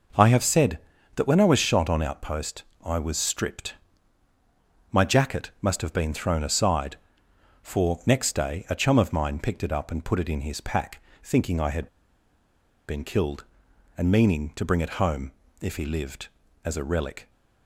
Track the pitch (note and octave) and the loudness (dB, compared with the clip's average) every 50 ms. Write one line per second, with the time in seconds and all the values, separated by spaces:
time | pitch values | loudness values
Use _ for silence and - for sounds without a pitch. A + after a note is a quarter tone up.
0 | _ _ - - G#2 A2+ B2 B2 - - - E3+ D3 G#2 F2 - - _ _ _ | _ _ 4 6 8 8 8 4 2 2 2 4 4 2 0 -6 -12 _ _ _
1 | _ _ - - - C3+ D3 F3+ G#3+ F#3 C#3+ - - - A#2+ F#2+ D#2+ E2+ E2+ D#2 | _ _ -4 -2 0 2 4 6 6 6 6 4 4 2 2 2 4 2 0 0
2 | D#2 C2+ C#2+ - - - D#2+ D2+ D2+ - - - - _ _ _ - E2+ E2 E2+ | 0 -2 -4 -8 -8 -6 -6 -6 -6 -8 -12 -14 -20 _ _ _ -6 -4 -4 -2
3 | D2 D#2+ D#2+ - - - - - G#2+ - - - _ - - _ _ _ _ _ | -2 -4 -4 -4 -4 -4 -4 -4 -4 -6 -6 -10 _ -14 -16 _ _ _ _ _
4 | _ _ _ _ _ _ _ _ _ _ _ _ _ _ _ _ _ _ - F#2+ | _ _ _ _ _ _ _ _ _ _ _ _ _ _ _ _ _ _ 2 2
5 | F#2+ - - C3 C3+ - - F2 - - _ _ - G2+ - - - E2 - F2+ | 2 4 4 2 2 2 -4 -8 -10 -10 _ _ -2 -2 -2 -2 -6 -4 -2 -2
6 | E2 D#2 D2+ - - G2 E2+ D#2+ D2+ D2 - - A2+ G2 E2+ D2+ C#2 C#2 - _ | -2 -2 -4 -4 -2 -2 0 0 0 -2 0 0 2 2 2 0 -2 -6 -12 _
7 | _ _ _ _ _ _ _ _ _ _ _ _ _ - - G2+ F2+ E2+ E2+ - | _ _ _ _ _ _ _ _ _ _ _ _ _ -4 0 0 2 2 0 -2
8 | - A2+ B2+ C3 - - - - C#2+ C#2 D2 F#2 - - - - - C3+ C#3 B2+ | 2 0 0 2 0 -4 -2 -2 -4 -4 -6 -8 -6 -6 -4 -2 0 2 4 4
9 | F#2+ - - D#2+ D2 D2 D2 D#2 - B2 G2 - - D#2 D#2 D2 - - F2 D#2+ | 2 2 0 -2 -2 -2 -4 -4 -4 -6 -4 -4 -6 -4 -4 -4 -4 -6 -8 -8
10 | - - G#2+ F#2 E2 D#2 D#2 D2 C#2 D#2 D2 - _ - - F#2+ - - - - | -4 -2 -2 -2 -2 -4 -4 -4 -4 -6 -10 -8 _ -4 -4 -4 -4 -4 -16 -20
11 | _ _ - _ _ - - B2+ - - F2 D#2+ D#2 D2 C#2 E2 C#2+ - _ _ | _ _ -20 _ _ 0 0 0 2 2 -2 0 0 -2 -2 -4 -8 -10 _ _
12 | _ _ _ _ _ _ _ _ _ _ _ _ _ _ _ _ _ - D2+ D2 | _ _ _ _ _ _ _ _ _ _ _ _ _ _ _ _ _ -8 -8 -8
13 | C#2+ - - A2 E2+ D2 C#2+ - - _ _ _ _ _ _ _ _ _ _ - | -8 -2 -2 0 0 0 -4 -10 -16 _ _ _ _ _ _ _ _ _ _ -2
14 | F2 F2+ G2 A2 A#2 G#2+ E2+ D2 D#2 D#2 - - - E2 F2+ E2+ D#2+ - - - | 2 4 4 6 6 4 2 0 -4 -8 -6 -8 -2 0 0 0 0 -2 -2 0
15 | G2 F2 D2 C2 C2 B1+ _ _ _ _ _ _ - F#2 - - D#2 D2 D#2+ D#2+ | 0 0 0 -2 -6 -10 _ _ _ _ _ _ -8 -8 -6 -6 -6 -4 -4 -4
16 | C#2+ C2+ - - - - _ _ _ _ _ _ _ E2+ - D#2+ C#2 C#2+ F2 E2 | -6 -6 -12 -16 -20 -20 _ _ _ _ _ _ _ -6 -6 -4 -4 -2 -2 -2
17 | D2 C2+ - - - _ _ _ _ _ _ _ _ | -2 -4 -10 -14 -20 _ _ _ _ _ _ _ _